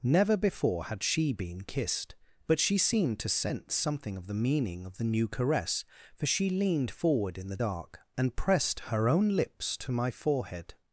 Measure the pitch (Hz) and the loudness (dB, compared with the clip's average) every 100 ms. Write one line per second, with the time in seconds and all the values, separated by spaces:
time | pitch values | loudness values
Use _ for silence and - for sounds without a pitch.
0 | 120 165 202 208 - - 123 87 - 104 | 4 4 4 2 2 2 0 0 -4 -4
1 | - - 156 107 87 87 101 143 113 - | -2 0 0 -2 -6 -6 -6 -4 -2 -4
2 | - - - - - 160 - 196 - 220 | -8 -18 -20 -18 0 2 4 2 2 2
3 | 156 107 104 - 107 110 - - - 147 | 2 0 -2 -2 -2 -4 -4 -4 -2 -4
4 | 107 95 90 104 120 151 110 87 92 90 | -6 -8 -4 -2 2 2 0 -4 -10 -2
5 | 117 113 113 - 123 151 85 - - - | 0 2 0 0 0 0 0 -6 -8 -20
6 | - - 143 - 196 185 202 160 123 - | -20 -6 -2 0 0 2 2 2 0 0
7 | 170 135 98 90 95 98 113 90 - - | 2 2 0 -4 -8 -2 -2 -2 -8 -18
8 | _ - 127 - - 185 - - - 110 | _ 0 0 2 4 4 2 -4 -2 2
9 | 110 165 208 190 123 _ - - - 120 | 4 4 4 2 0 _ -8 -6 -4 -2
10 | 123 - 151 139 104 87 - - _ | -2 -2 0 0 -2 -8 -12 -20 _